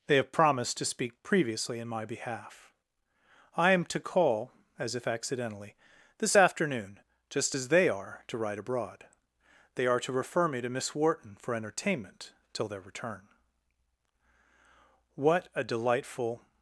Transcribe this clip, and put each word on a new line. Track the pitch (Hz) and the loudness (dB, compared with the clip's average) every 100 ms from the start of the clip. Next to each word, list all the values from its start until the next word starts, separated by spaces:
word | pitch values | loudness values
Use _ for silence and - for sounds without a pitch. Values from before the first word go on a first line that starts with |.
| - | 4
They | 139 | 2
have | 131 | 4
promised | - 156 131 117 - | 4 4 4 -2 -4
to | |
speak | 139 - 123 _ | -6 -4 -8 _
previously | - 196 123 110 - 117 | 0 2 2 -2 -6 -8
in | 117 | -6
my | 113 | -8
behalf. | 110 113 - 110 107 - - _ _ _ _ _ _ - _ | -8 -8 -8 -10 -12 -20 -20 _ _ _ _ _ _ -20 _
I | - 175 | 2 4
am | 185 | 4
to | 165 160 | 2 -6
call, | - 190 156 110 120 _ _ - | 0 4 4 2 -2 _ _ -8
as | 127 | -4
if | 120 131 | -4 -4
accidentally, | 117 - 123 117 101 104 _ _ - _ _ | -4 -4 -6 -6 -8 -16 _ _ -20 _ _
this | 220 208 | 4 6
afternoon | 180 - 156 127 98 101 _ _ _ | 6 4 -2 -2 -6 -16 _ _ _
just | 143 - | -2 -2
as | 139 127 | -4 2
they | 165 165 | 4 4
are | 98 98 - - | 0 -6 -14 -10
to | 120 | -6
ride | 107 104 | -4 -4
abroad. | 104 127 98 85 - _ _ _ _ _ _ - | -4 -4 -4 -10 -20 _ _ _ _ _ _ -2
They | 123 | 2
are | 123 | 2
to | 131 | 0
refer | 131 120 180 170 | -4 0 2 2
me | 127 | 0
to | 120 | -4
Miss | 127 - 147 | -4 -4 0
Wharton | 156 160 110 98 | 0 0 -10 -12
for | - | -6
entertainment | 113 107 - 202 165 92 _ - _ _ | -4 -6 -4 -2 -2 -6 _ -20 _ _
till | - 110 | -6 -6
their | 101 | -6
return. | 95 - 120 98 98 _ _ _ _ _ _ _ _ _ _ _ _ _ _ _ _ _ _ | -12 -10 -8 -10 _ _ _ _ _ _ _ _ _ _ _ _ _ _ _ _ _ _ _
What | - 143 175 - | 0 4 2 0
a | - | -6
delightful | 117 117 120 123 - - 117 117 _ _ | -2 -2 2 0 -2 -6 -6 -6 _ _